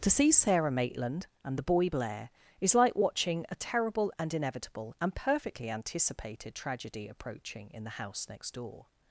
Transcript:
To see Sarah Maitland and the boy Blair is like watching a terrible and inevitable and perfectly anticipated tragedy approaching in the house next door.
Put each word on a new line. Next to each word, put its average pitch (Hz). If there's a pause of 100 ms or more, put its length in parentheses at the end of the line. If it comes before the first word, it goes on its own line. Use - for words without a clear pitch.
To -
see 285
Sarah 175
Maitland 127 (180)
and 135
the 139
boy 175
Blair 113 (320)
is 190
like 240
watching 170
a 185
terrible 226
and 160
inevitable 127
and 185
perfectly -
anticipated 110
tragedy 113
approaching -
in 110
the 110
house 101
next -
door. 120 (260)